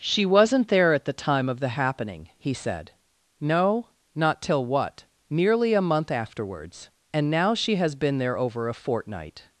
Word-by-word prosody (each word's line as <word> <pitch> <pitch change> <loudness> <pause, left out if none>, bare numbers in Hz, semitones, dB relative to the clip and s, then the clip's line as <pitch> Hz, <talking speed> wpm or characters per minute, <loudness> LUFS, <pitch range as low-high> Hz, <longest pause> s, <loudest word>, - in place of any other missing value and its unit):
"She 205 - +2
wasn't 215 +5 +5
there 180 -6 +6
at 140 - -3
the 140 - -3
time 135 -3 0
of 130 -2 -4
the 135 -1 -2
happening," 115 - -4
he 135 -2 -4
said. 105 -10 -7 0.5
"No, 190 +10 +1 0.3
not 155 0 +1
till 145 -7 0
what? 135 +2 -3 0.2
Nearly 220 +8 +3
a 200 - +4
month 155 -3 0
afterwards? 95 -8 -7 0.2
And 150 -1 +1
now 175 +8 +3
she 220 -1 +1
has 170 -5 0
been 140 0 -1
there 125 -1 -1
over 120 -2 -3
a 120 - -3
fortnight. 115 - -7
150 Hz, 175 wpm, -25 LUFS, 125-190 Hz, 0.5 s, there